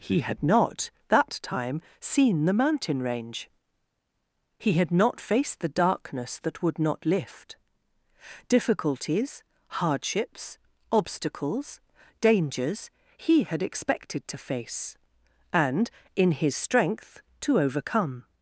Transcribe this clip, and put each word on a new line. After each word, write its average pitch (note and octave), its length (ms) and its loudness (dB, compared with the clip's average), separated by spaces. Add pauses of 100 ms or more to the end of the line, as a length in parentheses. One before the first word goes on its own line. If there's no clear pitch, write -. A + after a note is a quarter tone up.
He F#3 200 2
had - 200 -6
not, F#3 480 2 (200)
that - 340 4
time, C3 360 -4 (200)
seen G3+ 460 2
the F#3 80 4
mountain A3 500 0
range. A#2+ 480 -6 (1040)
He G#3 160 2
had D#3+ 180 2
not F#3 300 2
faced - 400 -2
the E3+ 80 -4
darkness D#3 720 -2
that - 240 -6
would E3 160 0
not D#3 260 0
lift. - 520 -4 (880)
Difficulties, F#3+ 960 0 (240)
hardships, - 920 -4 (320)
obstacles, G3 920 -4 (400)
dangers, F3 680 0 (280)
he D#4+ 260 4
had D#3+ 180 -4
expected - 680 -6
to - 80 -10
face, - 600 -8 (540)
and, D#3+ 400 2 (240)
in F#3 160 4
his D3 240 0
strength, - 680 -2 (200)
to C4+ 180 2
overcome. C#3 680 -2 (180)